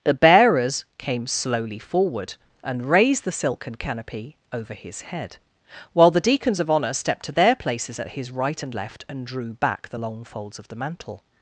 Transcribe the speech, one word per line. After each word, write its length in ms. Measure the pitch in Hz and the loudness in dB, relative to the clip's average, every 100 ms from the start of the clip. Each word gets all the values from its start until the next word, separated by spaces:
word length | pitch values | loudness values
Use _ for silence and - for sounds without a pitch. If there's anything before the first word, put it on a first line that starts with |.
The 100 | - | 0
bearers 680 | 135 160 185 240 147 123 - - - | 4 8 10 8 4 0 -4 -12 -12
came 300 | - 123 117 | -6 -6 -4
slowly 500 | - 131 117 113 107 | -6 -2 -2 -4 -10
forward, 580 | - 175 190 113 95 - _ _ | -2 0 0 -2 -8 -14 _ _
and 260 | - 123 127 | -8 -6 2
raised 340 | 175 254 277 | 4 4 2
the 80 | - | -4
silken 440 | - 147 123 - | -2 -4 -4 -10
canopy 600 | 117 - 113 - 113 120 _ _ | -8 -8 -8 -8 -12 -12 _ _
over 220 | 123 110 | -10 -10
his 280 | 107 87 - | -14 -14 -14
head, 360 | - 170 107 - _ _ _ - - | -10 -10 -10 -14 _ _ _ -20 -4
while 160 | 175 170 | 6 8
the 120 | 170 | 8
deacons 380 | 220 277 262 185 | 2 2 0 -2
of 120 | 160 | 0
honour 220 | 156 117 | 0 0
stepped 320 | 131 - - | -4 -4 -4
to 60 | - | -4
their 240 | 147 196 | 2 4
places 440 | 254 147 120 - 117 | 4 -2 -6 -8 -10
at 140 | 113 | -10
his 180 | - 123 | -8 -8
right 320 | 127 135 160 | -4 -4 -4
and 120 | 135 | -8
left 300 | 117 107 - - | -8 -8 -12 -12
and 160 | 139 123 | -10 -8
drew 260 | 127 117 | -8 -8
back 380 | 110 139 98 - | -2 -2 -2 -8
the 80 | 120 | -8
long 280 | 117 110 | -8 -10
folds 360 | 117 113 104 101 | -12 -12 -12 -14
of 80 | 101 | -14
the 80 | 113 | -8
mantle. 480 | 139 170 - 98 _ _ | -8 -8 -14 -14 _ _